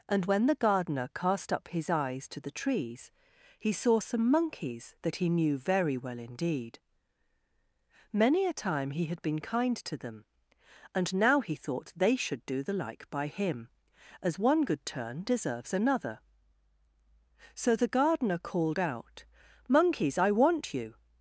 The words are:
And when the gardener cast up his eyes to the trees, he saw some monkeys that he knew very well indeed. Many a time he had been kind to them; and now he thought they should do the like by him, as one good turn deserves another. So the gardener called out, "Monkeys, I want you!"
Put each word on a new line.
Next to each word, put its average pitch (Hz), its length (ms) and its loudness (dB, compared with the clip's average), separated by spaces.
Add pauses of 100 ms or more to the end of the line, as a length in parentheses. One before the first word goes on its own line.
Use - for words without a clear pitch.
And 202 160 2
when 202 220 2
the 294 80 4
gardener 175 600 2
cast 190 380 -2
up - 160 -4
his 170 220 -4
eyes 139 380 -2
to - 120 -10
the - 100 -10
trees, 139 640 -4 (460)
he 214 140 0
saw 226 280 2
some 226 320 0
monkeys 269 720 -2
that 165 140 -2
he 175 120 2
knew 156 300 2
very 170 380 0
well 123 220 -6
indeed. 123 600 -6 (1300)
Many 277 340 4
a 339 60 0
time 139 400 -2
he 160 140 -2
had 165 160 -6
been 156 180 0
kind 240 360 0
to - 200 -8
them; 110 280 -10 (720)
and 185 180 0
now 240 280 4
he 160 140 -6
thought - 420 -6
they 208 200 4
should - 300 -6
do 135 160 -2
the 196 100 -4
like 117 380 -6
by 147 160 -2
him, 143 440 -4 (520)
as 175 160 -2
one 277 260 2
good 160 220 0
turn 123 380 -6
deserves 151 500 -2
another. 196 480 0 (1300)
So 226 220 0
the 240 120 2
gardener 262 500 2
called 160 400 -2
out, 143 460 -4 (440)
"Monkeys, 277 500 4
I 196 120 4
want 285 440 2
you!" 113 220 -6 (240)